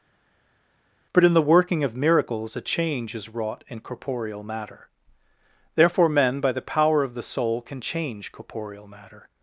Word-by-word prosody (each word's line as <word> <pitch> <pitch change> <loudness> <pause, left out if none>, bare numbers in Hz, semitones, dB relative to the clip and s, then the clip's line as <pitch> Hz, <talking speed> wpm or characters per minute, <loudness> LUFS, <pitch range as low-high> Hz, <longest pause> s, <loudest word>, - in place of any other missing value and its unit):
But 180 -2 +6
in 175 - +6
the 165 -3 +4
working 175 -1 +4
of 125 -5 -2
miracles 120 -6 +1
a - - -5
change 135 -9 -2
is 110 -1 -7
wrought 110 -1 -6
in 120 -5 -10
corporeal 115 -4 -7
matter. 110 0 -10 0.9
Therefore 170 +1 +5
men, 140 -3 +2
by 135 -1 +1
the 130 +1 -5
power 155 0 +2
of 125 -3 -7
the 120 - -5
soul, 120 -2 -1
can 130 +2 -11
change 130 -8 -5
corporeal 105 -2 -11
matter. 100 0 -20
125 Hz, 160 wpm, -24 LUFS, 110-155 Hz, 0.9 s, But